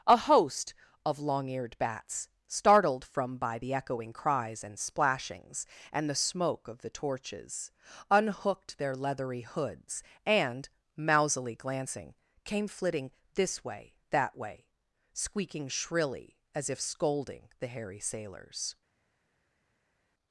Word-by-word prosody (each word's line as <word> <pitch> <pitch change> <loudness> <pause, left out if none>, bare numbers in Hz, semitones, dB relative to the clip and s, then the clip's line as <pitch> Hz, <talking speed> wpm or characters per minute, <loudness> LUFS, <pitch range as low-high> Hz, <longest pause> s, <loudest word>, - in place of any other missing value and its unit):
A 235 - +12
host 295 +5 +5 0.3
of 150 -1 0
long 140 -2 0
eared 130 -3 -5
bats, - - -3 0.2
startled 200 -11 +7
from 130 -2 -3
by 115 -2 -2
the 125 +3 -5
echoing 125 -4 -3
cries 120 -6 0
and 105 0 -12
splashings, - - 0 0.3
and 150 +1 -1
the 140 - -1
smoke 170 -2 +1
of 110 +2 -12
the - - -9
torches, 135 -3 -6 0.4
unhooked 200 -2 +3
their 140 -2 -2
leathery 130 -2 -3
hoods, 120 - -5 0.2
and, 145 - +3 0.3
mousily 150 -6 +4
glancing, 130 0 -6 0.3
came 210 -1 -1
flitting 160 -9 -2 0.2
this 190 -2 0
way, - - -11
that - - +2
way, - - -11 0.4
squeaking 160 -8 -3
shrilly 150 0 -2
as 145 -2 -1
if 130 -1 -4
scolding 145 -3 -2
the 130 - -5
hairy 110 -5 -10
sailors. 105 -2 -5
135 Hz, 120 wpm, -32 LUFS, 125-160 Hz, 0.4 s, A